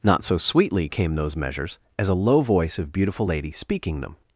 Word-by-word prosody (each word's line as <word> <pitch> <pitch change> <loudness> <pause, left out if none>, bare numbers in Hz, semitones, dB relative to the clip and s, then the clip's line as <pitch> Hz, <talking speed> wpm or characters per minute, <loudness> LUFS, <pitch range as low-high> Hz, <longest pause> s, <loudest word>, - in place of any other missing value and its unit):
Not - - +4
so - - +3
sweetly 85 -5 +3
came 80 0 -1
those 75 -1 -3
measures 70 -5 -6 0.2
as 100 -1 +1
a 95 - +3
low 120 +11 +4
voice 95 - +1
of 80 -6 -6
beautiful 100 +3 -1
lady 75 -4 -3
speaking 90 - -3
them. 65 - -11
90 Hz, 205 wpm, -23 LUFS, 75-100 Hz, 0.2 s, Not